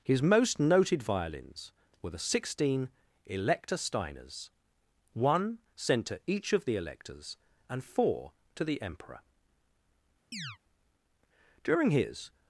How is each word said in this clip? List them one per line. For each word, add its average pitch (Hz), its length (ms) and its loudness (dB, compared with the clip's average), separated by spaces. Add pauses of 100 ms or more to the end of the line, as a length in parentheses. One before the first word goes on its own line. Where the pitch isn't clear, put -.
His 131 180 2
most 214 380 4
noted 165 440 4
violins 80 680 -4 (280)
were 92 80 -8
the 82 100 -10
sixteen 135 720 0 (380)
"Elector 98 480 -2
Steiners," 73 760 -6 (640)
one 175 460 2 (160)
sent 120 320 0
to - 180 -8
each 202 280 -2
of 196 120 0
the 113 120 0
Electors 73 600 -10 (320)
and 127 140 -6
four 107 500 -2 (220)
to 175 100 -4
the 151 160 -2
Emperor. 80 400 -12 (2500)
During 247 260 4
his - 420 0 (180)